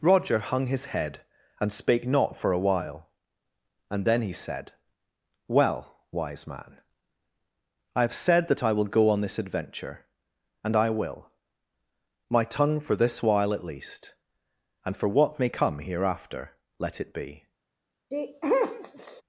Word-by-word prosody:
Roger 180 -8 +4
hung 130 +5 -2
his 130 +1 +3
head 75 - -5 0.4
and 105 0 -1
spake 120 +3 +3
not 140 +1 +2
for - - -1
a 90 - +1
while, 90 -6 -2 0.8
and 100 -1 -2
then 115 +3 +3
he 100 -4 -5
said: - - +1 0.8
"Well, - - +1
wise - - -4
man, - - -14 1.1
I 125 - +3
have 120 0 +1
said 175 -1 +6
that 140 - +1
I 110 -2 +3
will 105 0 -1
go 110 -1 +6
on 105 -1 +2
this 100 - +1
adventure, 100 -4 -7 0.6
and 110 +1 -1
I 110 +1 +4
will 110 -1 -5 1.0
my 120 -1 +4
tongue 145 +6 +1
for 150 - -1
this 120 +1 +4
while 105 -2 +3
at 100 - -5
least, 70 -6 -5 0.7
and - - -5
for - - 0
what 150 +7 +3
may 125 -1 +2
come 75 -10 -1
hereafter, 90 +4 -4 0.3
let - - -4
it - - -7
be. 75 0 -11
110 Hz, 145 wpm, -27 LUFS, 100-130 Hz, 1.1 s, said